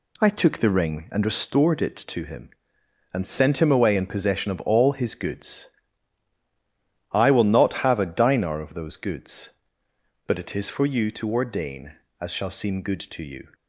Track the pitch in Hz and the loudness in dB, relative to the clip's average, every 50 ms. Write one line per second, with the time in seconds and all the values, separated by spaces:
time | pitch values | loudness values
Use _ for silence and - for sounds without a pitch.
0 | _ _ _ - 220 208 202 - - 156 - - - 107 95 92 85 80 76 76 | _ _ _ 0 0 2 4 4 2 2 2 2 0 2 2 2 0 0 -4 -6
1 | 82 - - 113 98 107 - - - - - 139 147 170 165 - 98 - - - | -10 -6 -4 -2 -2 0 0 0 0 2 2 2 2 2 2 0 -2 -4 -4 -6
2 | - - - 90 76 73 76 62 58 - _ _ _ _ _ _ _ _ _ _ | -6 -4 -4 -6 -6 -8 -10 -12 -12 -18 _ _ _ _ _ _ _ _ _ _
3 | _ _ - 92 95 - - - 131 139 143 - 165 151 143 127 120 107 104 98 | _ _ -6 -2 0 2 4 4 4 4 4 2 4 4 6 6 6 4 4 2
4 | 95 - - 101 87 101 95 - - 104 95 - - - 110 117 127 139 139 - | 0 -2 -4 -2 0 0 0 0 -2 -4 -4 -4 -2 0 2 4 4 2 0 0
5 | 123 113 - - - 80 - - - - - - - - _ _ _ _ _ _ | -2 -4 -2 -4 -4 -6 -6 -6 -8 -8 -6 -8 -8 -12 _ _ _ _ _ _
6 | _ _ _ _ _ _ _ _ _ _ _ _ _ _ _ _ _ _ _ _ | _ _ _ _ _ _ _ _ _ _ _ _ _ _ _ _ _ _ _ _
7 | _ _ - 104 113 135 139 123 110 104 104 120 147 - - - - 131 123 104 | _ _ 0 2 4 6 6 6 6 6 6 6 4 4 2 0 0 2 2 2
8 | 98 85 82 - 117 127 139 123 95 80 76 76 78 73 - 82 80 78 - - | 0 -2 2 2 2 4 4 0 0 -2 -4 -6 -6 -8 -8 -10 -8 -8 -8 -8
9 | - 101 82 80 - - - - - - _ _ _ _ _ _ _ _ _ _ | -6 -6 -6 -6 -8 -8 -8 -8 -8 -10 _ _ _ _ _ _ _ _ _ _
10 | _ _ _ _ _ - - 87 90 - - 101 101 - - - 143 147 135 123 | _ _ _ _ _ -4 -4 -4 -4 -6 -4 -4 -4 -4 -2 -2 -2 0 0 0
11 | 110 107 - - - 107 110 120 127 120 107 95 80 69 67 67 67 76 - _ | -2 -2 -4 -4 -6 -4 -2 -4 -4 -4 -6 -6 -6 -6 -10 -12 -16 -18 -20 _
12 | _ _ _ _ 87 87 - - 98 92 - - - 104 95 95 90 98 98 85 | _ _ _ _ -8 -8 -6 -6 -4 -4 -4 -2 -2 -4 -4 -4 -4 -6 -4 -4
13 | - - - - 80 69 67 65 - - _ _ _ | -6 -8 -8 -10 -10 -12 -12 -14 -16 -20 _ _ _